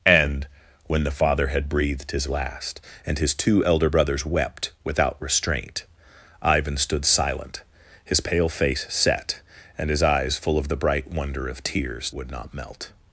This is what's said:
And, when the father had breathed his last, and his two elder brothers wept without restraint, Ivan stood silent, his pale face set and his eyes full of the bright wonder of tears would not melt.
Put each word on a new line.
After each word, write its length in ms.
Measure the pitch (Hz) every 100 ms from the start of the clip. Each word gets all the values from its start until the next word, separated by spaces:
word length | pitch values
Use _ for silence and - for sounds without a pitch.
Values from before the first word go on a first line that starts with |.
And, 420 | 92 87 73 69 67 - - _ -
when 160 | 78
the 80 | 71
father 360 | 69 76 71 69
had 220 | 69 71
breathed 420 | 73 73 69 -
his 160 | 71 67
last, 540 | 71 65 - - - - -
and 140 | - 65
his 140 | 71
two 320 | - - 101
elder 240 | 87 80 78
brothers 380 | 78 69 69 78
wept 460 | 82 65 - - _
without 320 | - 76 73 -
restraint, 640 | 73 - - 67 50 - - _ - - - -
Ivan 360 | 82 78 73 71
stood 280 | - 73 71
silent, 560 | - 69 67 - - - _ - -
his 160 | - -
pale 280 | - 87 82
face 380 | - 73 71 -
set 500 | - - - - - _ - - -
and 100 | 76
his 140 | 73
eyes 340 | 80 71 65 -
full 220 | - 76
of 100 | 73
the 80 | 71
bright 340 | 76 73 -
wonder 380 | 82 71 67 64
of 160 | 62
tears 460 | - - 64 58 -
would 180 | 69 64
not 220 | 64 57
melt. 360 | 69 58 - - - _